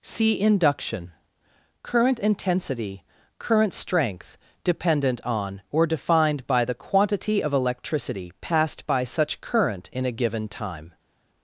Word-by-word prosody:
(See 220 -3 +1
Induction.) 145 - +2 0.7
Current 245 +1 +3
Intensity. 175 - -1 0.3
Current 220 -3 +3
strength, 130 - -2 0.3
dependent 150 -8 +1
on 100 -5 -3
or 165 +2 +4
defined 155 -3 +2
by 125 -3 +3
the 125 +1 -2
quantity 205 - +1
of 150 - -2
electricity 125 - -2
passed 160 -2 0
by 130 -1 +2
such 150 +5 -1
current 100 - 0
in 130 0 -3
a 125 - -1
given 115 -2 -2
time. 90 -6 -8
140 Hz, 120 wpm, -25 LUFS, 115-180 Hz, 0.7 s, or